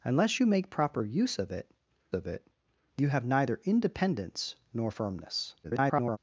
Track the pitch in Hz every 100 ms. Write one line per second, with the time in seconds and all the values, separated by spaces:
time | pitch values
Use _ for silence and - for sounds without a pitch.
0 | 127 135 220 - 240 196 185 - 147 -
1 | 107 139 247 - 92 90 - _ _ _
2 | _ 92 87 85 _ _ _ _ _ -
3 | 143 139 120 135 131 113 185 226 220 -
4 | 190 127 90 - - - _ 117 113 104
5 | 107 92 - - - - 80 127 139 147
6 | 123 110